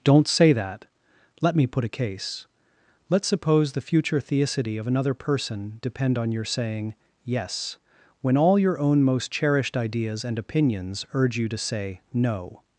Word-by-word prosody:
"Don't 145 +1 +7
say 165 -1 +7
that! 95 -9 -3 0.5
Let 170 +1 +3
me 145 -5 +4
put 130 +1 -3
a 115 - -3
case. 100 -5 -6 0.6
Let's 190 +3 +2
suppose 155 -7 +2
the 140 - -3
future 155 +1 +1
theicity 135 -4 -1
of 110 - -8
another 135 +2 +1
person 115 -6 -4
depend 130 0 -1
on 115 -1 -1
your 110 -1 -4
saying, 110 -2 -4 0.3
Yes 120 -6 -4 0.5
when 130 0 +3
all 180 +7 +6
your 185 -5 +2
own 145 -1 +4
most 130 -3 +1
cherished 145 -5 +1
ideas 115 -2 -3
and 115 -2 -4
opinions 105 - -1
urge 130 -3 +1
you 115 -1 -1
to 110 - -5
say, 100 -3 -5
No. 120 -7 -3
125 Hz, 165 wpm, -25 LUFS, 110-145 Hz, 0.6 s, Don't